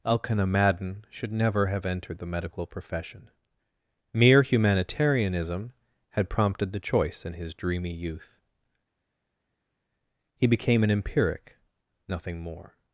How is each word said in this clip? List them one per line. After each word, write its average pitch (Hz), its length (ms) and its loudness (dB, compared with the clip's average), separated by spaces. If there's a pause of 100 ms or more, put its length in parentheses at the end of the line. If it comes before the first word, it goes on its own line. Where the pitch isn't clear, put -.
Elkanah 110 440 0
Madden 95 640 0
should - 200 -10
never 107 360 2
have 95 180 -4
entered 90 320 -4
the 87 80 -10
medical 87 400 -6
profession; - 640 -10 (840)
mere 127 300 8
humanitarianism 104 1300 0 (360)
had 101 180 -2
prompted 98 460 -2
the 101 60 -6
choice - 480 -2
in 85 80 -8
his 82 180 -8
dreamy 87 400 -4
youth; 85 480 -10 (2000)
he 127 100 2
became 117 380 2
an 107 60 2
empiric, 104 640 -2 (500)
nothing 87 360 -8
more. 82 340 -12 (180)